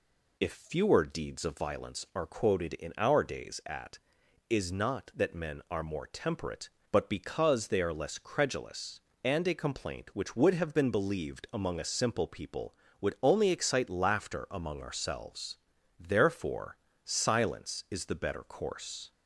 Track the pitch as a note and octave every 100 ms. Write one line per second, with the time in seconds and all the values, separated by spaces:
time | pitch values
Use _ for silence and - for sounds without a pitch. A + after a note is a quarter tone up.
0 | _ _ _ _ F2+ - - E3 G#3 A#2
1 | D2 E2 C#2+ C2 E2 - D2+ C#2 B1 B1
2 | - F#2+ E2 - A2 F#2+ E2 - E2+ -
3 | A2 D3 E2 C2+ - - - C#2+ A#1+ -
4 | _ _ _ _ _ A2 F2+ F#2+ A2 B2
5 | - - G2 F2 D#2+ C#2+ - E2 D#2+ D2+
6 | B1+ - E3 E3 B1 G#1 - _ _ G2+
7 | - G2+ - - D#3+ B2+ - G2+ E2+ D#2
8 | D2+ - - - C#3+ D#2 A1+ - - -
9 | _ _ B2+ D3+ F3+ E3 D3+ C3 - C2
10 | - - F#2 - E3 F3 E3+ D3+ C3 G#2+
11 | G2 G2 D2 C2+ - G#2+ F#2+ E2+ D2+ -
12 | A#2+ G2 E2 - C#2+ C2+ A1 _ _ _
13 | G2+ - C3 G3+ G3+ E3+ - B2+ A#2+ F2+
14 | F#2 G#2 - D#2 - F#2 D#2+ C#2+ B1+ -
15 | - C2+ A1+ - - - _ _ _ _
16 | E2+ G2+ D#3+ - C#2+ A1+ G1+ - _ _
17 | - - - A2+ G#2 A1+ - - - F#2+
18 | - E2+ D2+ - - - D2 - - -
19 | - _